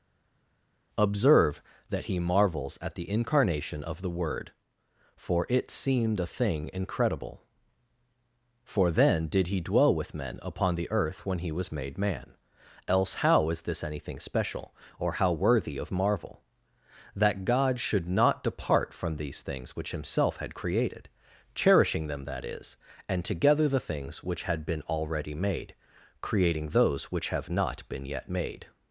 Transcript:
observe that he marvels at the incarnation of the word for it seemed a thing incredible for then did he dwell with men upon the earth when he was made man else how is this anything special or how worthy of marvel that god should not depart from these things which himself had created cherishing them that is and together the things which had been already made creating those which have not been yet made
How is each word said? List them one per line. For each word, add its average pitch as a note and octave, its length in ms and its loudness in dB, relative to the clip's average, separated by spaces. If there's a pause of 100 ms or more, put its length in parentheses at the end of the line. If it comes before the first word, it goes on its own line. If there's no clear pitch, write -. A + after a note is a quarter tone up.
(960)
observe G2+ 640 4 (280)
that F#2+ 160 -2
he F#2 140 0
marvels F2 640 2
at E2 140 -6
the - 140 -6
incarnation G2+ 760 0
of E2 180 -6
the F2+ 80 -2
word E2+ 420 -4 (640)
for - 320 0
it B2 220 0
seemed A2+ 500 0
a F2 60 0
thing D#2+ 480 -2
incredible F#2 720 -2 (1200)
for F2+ 260 2
then F2 360 2
did F2+ 200 2
he F#2 140 0
dwell A2+ 340 2
with D#2 180 -4
men C2+ 280 -8
upon F2+ 340 0
the E2+ 160 -4
earth E2+ 340 -2
when F#2+ 140 -2
he E2+ 100 -4
was E2 220 -4
made C2+ 260 -6
man G2 380 -4 (540)
else F#2+ 240 2 (120)
how B2+ 220 4
is E2 140 -2
this - 220 -4
anything D2+ 360 -6
special - 560 -4 (240)
or E2+ 140 -2
how F#2 180 2
worthy F2 460 2
of D2 140 -6
marvel F#2+ 500 -2 (720)
that G2+ 300 2
god B2+ 340 2
should F2+ 260 0
not G#2+ 380 2
depart - 500 0
from D#2+ 220 -4
these D2 260 -6
things C2+ 360 -8
which D#2+ 140 -6
himself F2+ 460 -2
had - 160 -8
created G2 540 -2 (480)
cherishing G2+ 520 4
them C#2 180 -6
that C2 180 -6
is G#1+ 320 -10 (320)
and F2+ 160 0
together C#3+ 460 4
the C3 100 2
things C#2+ 440 -6
which F2 200 -4
had D#2+ 220 -2
been D#2 160 -2
already D#2 520 -4
made D#2+ 400 -2 (460)
creating E2+ 480 2
those D#2+ 380 2
which - 240 -4
have D2+ 200 -4
not E2+ 380 -2
been C2+ 160 -6
yet C#2 240 -6
made F2 380 -4 (240)